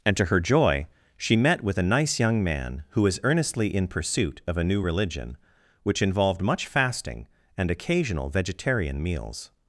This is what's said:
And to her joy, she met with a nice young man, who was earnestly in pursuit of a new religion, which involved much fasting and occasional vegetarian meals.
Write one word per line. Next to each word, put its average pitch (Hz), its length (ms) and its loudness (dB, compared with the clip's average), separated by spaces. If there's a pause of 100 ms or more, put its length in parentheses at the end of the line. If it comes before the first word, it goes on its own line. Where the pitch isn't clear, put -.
And 101 120 2
to 104 80 4
her 92 140 2
joy, 85 480 2 (300)
she - 180 2
met 139 280 2
with 98 140 -2
a 95 60 0
nice 131 360 2
young 113 240 2
man, 69 460 -4
who 107 140 2
was 95 200 2
earnestly 131 500 0
in 95 140 0
pursuit 85 600 -4
of 85 100 -2
a 85 60 0
new 98 180 0
religion, 82 560 -4 (480)
which 101 180 0
involved 95 400 2
much 135 260 0
fasting 123 600 -4 (300)
and 90 120 0
occasional 90 600 -2
vegetarian 90 760 -2
meals. 67 480 -6 (160)